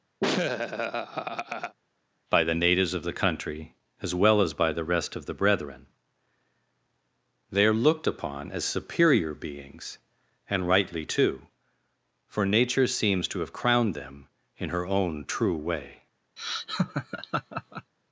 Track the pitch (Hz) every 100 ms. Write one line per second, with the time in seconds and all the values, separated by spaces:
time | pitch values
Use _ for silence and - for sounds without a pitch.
0 | _ _ - 185 160 113 117 110 113 120
1 | 104 - 113 113 - 113 110 _ _ _
2 | _ _ _ 90 82 82 87 90 90 87
3 | 82 - 95 78 82 76 80 _ _ _
4 | 90 90 104 107 87 76 82 80 80 87
5 | - - 73 76 98 98 71 67 67 _
6 | _ _ _ _ _ _ _ _ _ _
7 | _ _ _ _ _ 98 104 110 135 160
8 | 107 - 76 71 73 92 - 92 - -
9 | 170 120 80 73 78 71 69 - - -
10 | _ _ _ _ - 98 90 95 95 85
11 | 78 - 127 65 - _ _ _ _ _
12 | _ _ _ - 98 107 123 - 123 -
13 | 107 95 87 95 82 - 123 123 117 76
14 | 69 69 69 _ _ _ 85 87 90 98
15 | 92 78 71 - 110 82 78 80 71 -
16 | _ _ _ - - - - - 180 139
17 | - - - 156 _ - _ 127 _ _
18 | _